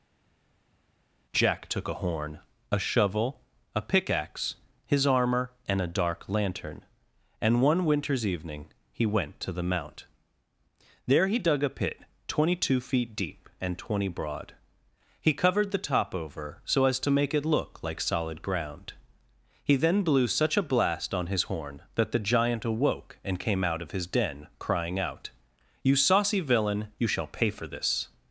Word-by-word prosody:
Jack - - +2
took - - -3
a - - -2
horn, 75 -3 -4 0.3
a - - +3
shovel, 110 +6 +1 0.3
a - - 0
pickaxe, - - 0 0.3
his 140 0 +3
armor, 125 -1 +2
and 95 -1 +1
a 90 - -1
dark 85 +1 -2
lantern, 100 -2 -3 0.6
and 120 +3 +4
one 165 +6 +4
winter's 145 -6 +1
evening 75 -4 -5 0.2
he 115 - 0
went 105 -8 -1
to 95 - -4
the 90 0 -4
mount. 90 0 -3 1.0
There 145 +9 +5
he 220 +5 +1
dug 150 - +2
a 145 - +3
pit - - -4 0.3
twenty 165 +4 +2
two 130 -6 +2
feet 125 -3 -1
deep 95 -7 -6
and 90 -1 -3
twenty 100 -2 -2
broad. 75 -4 -6 0.7
He 155 - +4
covered 195 +5 +3
the 195 -1 -1
top 135 -8 +1
over 75 -3 -7
so 135 - +3
as 130 -1 +3
to 140 - 0
make 140 +1 +2
it 150 0 +2
look 155 -1 -1
like - - -5
solid 80 -1 -1
ground. 80 -6 -5 0.7
He 140 - +5
then 170 +8 +3
blew 135 -7 +3
such 155 - +2
a 205 - +4
blast 120 - 0
on 90 -2 -1
his 95 -1 +1
horn 70 -3 -7
that - - +1
the 120 - +2
Giant 115 +2 +2
awoke 115 +5 -1
and 95 -2 -3
came 95 -4 0
out 85 0 0
of 80 - -11
his 90 -3 -3
den, 75 -4 -1
crying 85 +2 -1
out: 95 - -4 0.5
"You 135 +1 +4
saucy 195 +8 +5
villain, 105 - +1
you 115 - +1
shall 80 -4 0
pay 75 - 0
for - - -9
this! - - -1
110 Hz, 165 wpm, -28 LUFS, 90-140 Hz, 1.0 s, There